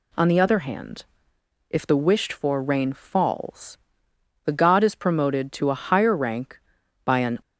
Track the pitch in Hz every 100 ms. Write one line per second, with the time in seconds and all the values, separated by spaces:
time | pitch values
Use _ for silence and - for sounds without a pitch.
0 | _ - 170 175 185 214 135 101 55 -
1 | - _ _ _ _ _ _ - - 143
2 | 151 220 - - 143 139 135 139 131 135
3 | - 190 151 - - - - - _ _
4 | _ _ _ _ - 147 170 190 214 -
5 | 185 160 143 135 135 - 143 135 - 185
6 | 226 175 123 113 131 - _ _ _ _
7 | - 127 123 117 _